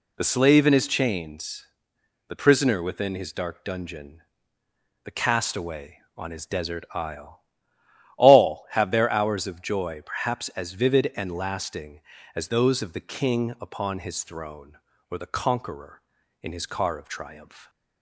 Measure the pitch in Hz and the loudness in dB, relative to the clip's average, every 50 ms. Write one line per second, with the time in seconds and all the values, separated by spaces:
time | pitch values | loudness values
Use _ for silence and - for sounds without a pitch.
0 | _ _ _ - - - - 123 131 139 147 151 139 147 143 135 131 - - - | _ _ _ -6 -4 -2 0 4 6 8 8 8 8 6 4 4 2 0 -2 -2
1 | 135 123 101 90 82 78 76 76 - - - - - _ _ _ _ _ _ _ | 0 0 -2 -4 -6 -8 -12 -14 -14 -14 -14 -16 -18 _ _ _ _ _ _ _
2 | _ _ _ _ _ _ - - - 143 143 - 143 131 107 90 85 90 87 - | _ _ _ _ _ _ -14 2 6 6 6 6 4 2 2 2 -2 -4 -4 -4
3 | 101 98 95 92 95 80 - - 90 87 85 _ _ 101 92 92 90 80 85 76 | -4 -4 -4 -6 -8 -8 -6 -6 -6 -6 -8 _ _ -8 -6 -6 -8 -10 -10 -14
4 | 71 71 73 82 _ _ _ _ _ _ _ _ _ _ _ _ _ _ _ _ | -14 -16 -20 -20 _ _ _ _ _ _ _ _ _ _ _ _ _ _ _ _
5 | _ - _ - - 127 117 117 - - - 101 87 85 80 76 71 78 - _ | _ -14 _ -4 -2 0 0 0 -2 -4 -6 -6 -6 -6 -8 -10 -12 -16 -20 _
6 | _ _ _ - 90 82 85 80 80 _ 98 92 85 82 85 85 - _ - 90 | _ _ _ -12 -10 -10 -10 -12 -8 _ -4 -4 -4 -4 -8 -8 -10 _ -8 -8
7 | 80 78 73 69 - - 87 _ _ _ _ _ _ _ _ _ _ _ _ _ | -8 -8 -10 -12 -16 -20 -20 _ _ _ _ _ _ _ _ _ _ _ _ _
8 | _ _ _ - - 135 143 123 95 82 - - - - - 113 107 92 101 113 | _ _ _ 8 10 12 12 12 10 6 -2 -6 -14 -4 0 0 2 2 2 2
9 | 113 117 113 107 104 107 107 98 - 98 87 85 - - 104 98 90 85 80 76 | 2 2 2 0 0 0 -2 -4 -6 -8 -10 -10 -6 -4 -4 -4 -4 -4 -8 -10
10 | - - - - - 120 120 - - - - - 92 87 92 92 123 131 131 135 | -12 -12 -10 -6 -4 -4 -4 -6 -8 -10 -8 -8 -8 -8 -4 0 0 4 4 4
11 | 127 143 - - 98 92 87 87 92 95 98 95 - - - 87 76 73 73 - | 2 2 -4 -6 -8 -6 -6 -6 -6 -4 -6 -6 -8 -8 -10 -10 -12 -12 -18 -20
12 | _ - - - - - _ 85 78 - 117 120 123 131 131 - 110 87 82 - | _ -20 -20 -20 -20 -10 _ -10 -6 -2 0 2 4 4 2 0 -4 -6 -8 -10
13 | _ - - - 139 131 120 117 120 117 117 _ 104 - - - 101 98 95 92 | _ -10 -6 -2 0 0 0 0 -2 -4 -6 _ -14 -14 -8 -6 -6 -4 -4 -6
14 | 80 85 82 - - - 85 82 80 76 76 73 71 71 76 - _ _ _ _ | -8 -8 -10 -10 -12 -10 -12 -12 -12 -12 -14 -16 -18 -20 -20 -20 _ _ _ _
15 | _ _ 90 87 87 _ - - - 135 123 120 - - 78 71 71 - - _ | _ _ -10 -10 -8 _ -8 -2 0 0 0 0 -4 -10 -12 -12 -14 -20 -20 _
16 | _ _ _ _ _ _ _ _ - 80 82 87 - - - - 98 87 80 71 | _ _ _ _ _ _ _ _ -10 -10 -8 -8 -10 -10 -4 -2 -2 -2 -2 -6
17 | 71 - - - 76 71 76 76 76 _ - - - _ _ _ _ _ _ _ | -10 -14 -12 -12 -12 -14 -14 -20 -20 _ -20 -20 -20 _ _ _ _ _ _ _